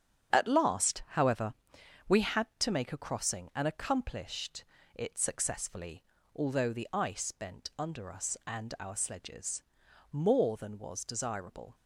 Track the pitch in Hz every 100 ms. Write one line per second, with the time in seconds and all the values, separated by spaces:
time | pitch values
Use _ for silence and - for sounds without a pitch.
0 | _ _ _ - - 294 302 95 - -
1 | - - 131 117 107 - _ - - -
2 | - 208 202 220 226 _ - 160 120 147
3 | - 120 - 98 90 131 147 - - 269
4 | - 110 - - - - - - - -
5 | - - - - - - - 95 87 78
6 | _ _ _ - 143 131 120 113 113 196
7 | 147 - - - 98 - - - 156 151
8 | 92 92 - - - 113 113 - 98 95
9 | - 110 - - - - _ _ _ -
10 | - 143 175 262 135 110 107 104 104 95
11 | - 120 127 101 90 - - -